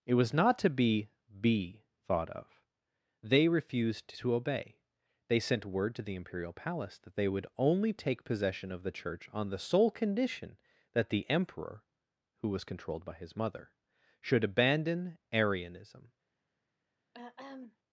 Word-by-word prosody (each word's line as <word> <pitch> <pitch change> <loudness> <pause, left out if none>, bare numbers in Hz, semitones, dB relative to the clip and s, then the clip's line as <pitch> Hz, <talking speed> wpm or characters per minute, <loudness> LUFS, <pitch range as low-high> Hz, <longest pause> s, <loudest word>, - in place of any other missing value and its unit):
It 125 - +3
was 125 0 +4
not 235 +11 +6
to 195 - +5
be 115 -7 +2 0.3
be 105 -2 +1 0.2
thought - - 0
of. - - -15 0.6
They 135 +9 +6
refused 120 -9 0
to 125 -1 -1
obey. 120 +2 -2 0.5
They 115 -1 +4
sent 120 -5 0
word 100 +4 -2
to - - -6
the 100 -2 -7
imperial 90 -1 -8
palace - - -7
that - - -23
they 100 -1 +2
would 95 -1 -3
only 180 - +4
take 130 -9 -3
possession 95 -4 -2
of 90 -1 -9
the 95 -2 -4
church 85 0 -8
on 105 -2 -4
the 95 - -5
sole 210 - +5
condition 225 +4 -2 0.3
that - - +1
the 105 0 -1
emperor 155 - -2 0.5
(who 110 - -4
was 95 -2 -3
controlled - - -8
by - - -11
his 85 -1 -15
mother) 110 -1 -6 0.5
should 120 -4 +3
abandon 160 - +2
Arianism. 105 +3 -1
115 Hz, 145 wpm, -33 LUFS, 100-145 Hz, 0.6 s, not